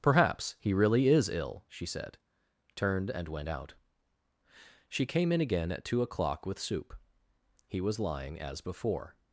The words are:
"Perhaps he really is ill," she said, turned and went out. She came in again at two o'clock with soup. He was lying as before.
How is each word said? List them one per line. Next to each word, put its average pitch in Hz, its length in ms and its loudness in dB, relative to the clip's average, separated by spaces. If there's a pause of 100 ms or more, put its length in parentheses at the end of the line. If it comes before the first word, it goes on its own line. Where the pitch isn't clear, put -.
"Perhaps 143 580 4
he 104 140 0
really 110 340 6
is 147 220 6
ill," 69 380 -4
she - 180 -10
said, - 320 -8 (580)
turned 98 340 0
and 85 200 -6
went 76 200 -6
out. 69 260 -8 (1120)
She - 160 -2
came 170 260 2
in 170 100 4
again 87 300 0
at - 140 -6
two 120 160 0
o'clock 80 460 -2
with 95 120 -6
soup. - 360 -6 (720)
He 92 140 -4
was 107 180 -2
lying 76 400 -4
as 71 220 -8
before. - 540 -6 (180)